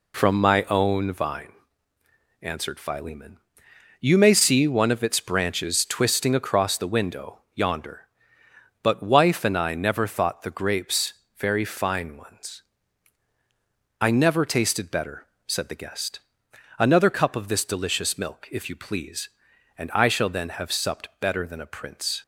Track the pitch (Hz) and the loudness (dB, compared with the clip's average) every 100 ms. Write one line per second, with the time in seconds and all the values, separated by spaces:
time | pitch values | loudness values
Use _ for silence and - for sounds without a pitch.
0 | _ - 104 101 101 98 - 98 98 98 | _ 2 2 6 6 4 2 2 2 0
1 | 98 90 76 71 71 _ _ _ _ _ | -2 -4 -4 -4 -14 _ _ _ _ _
2 | _ _ _ _ 82 80 - 73 - 71 | _ _ _ _ -10 -8 -8 -8 -8 -8
3 | 82 73 69 - _ _ _ - _ _ | -8 -14 -18 -20 _ _ _ -20 _ _
4 | 127 185 208 208 - 131 151 120 113 117 | 2 6 8 6 4 4 4 2 2 2
5 | 113 - - 92 87 - 85 85 - - | 0 -4 0 0 0 -2 -2 -2 -2 0
6 | 120 - 131 127 - 101 98 - 92 113 | 0 2 0 0 2 2 2 -2 -2 -2
7 | 95 71 76 - _ - 95 80 73 - | -2 -6 -14 -18 _ -2 -2 -2 -8 -18
8 | _ _ _ _ _ - _ _ 113 104 | _ _ _ _ _ -20 _ _ 0 0
9 | 101 135 170 165 110 92 82 82 104 107 | 4 6 6 2 0 0 -2 0 -2 0
10 | 107 - 87 - 95 - 98 98 90 - | -2 0 -2 -2 -12 -4 -2 -2 -2 -4
11 | - - _ - 101 104 107 - 95 92 | -4 -8 _ -6 -2 -2 -4 -4 -2 -2
12 | 82 71 - _ - - _ _ _ _ | -6 -14 -20 _ -18 -18 _ _ _ _
13 | _ _ _ _ _ _ _ _ _ _ | _ _ _ _ _ _ _ _ _ _
14 | 113 120 160 160 147 123 107 - 92 87 | 2 4 4 2 0 0 0 -2 -4 -4
15 | 76 71 _ _ - - - 78 - - | -6 -12 _ _ -8 -6 -6 -12 -12 -10
16 | - - _ _ _ - _ - 117 117 | -10 -12 _ _ _ -20 _ 0 4 6
17 | 196 - 151 117 101 104 - 95 92 - | 4 2 0 -2 -2 -4 -2 -4 -2 -2
18 | 82 - 85 - - - - 85 - 101 | -4 -4 -8 -8 -10 -10 -8 -14 -6 -8
19 | 71 - - _ _ _ _ - 85 104 | -6 -12 -12 _ _ _ _ -12 -4 2
20 | 120 - 104 90 85 - 87 - - - | 2 4 0 -2 -6 -8 -4 -2 -2 -6
21 | - _ 98 92 87 80 76 - 71 - | -12 _ -4 -2 -6 -10 -14 -14 -14 -8
22 | - - | -8 -6